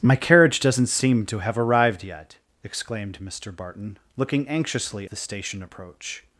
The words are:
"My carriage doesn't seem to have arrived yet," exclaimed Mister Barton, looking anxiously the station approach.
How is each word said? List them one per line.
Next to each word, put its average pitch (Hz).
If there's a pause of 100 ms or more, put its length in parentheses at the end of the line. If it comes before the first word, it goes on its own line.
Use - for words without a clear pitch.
"My 131
carriage 165
doesn't 127
seem 123
to 110
have 113
arrived 117
yet," 82 (260)
exclaimed 104
Mister 95
Barton, 92 (180)
looking 135
anxiously 127
the -
station 98
approach. - (160)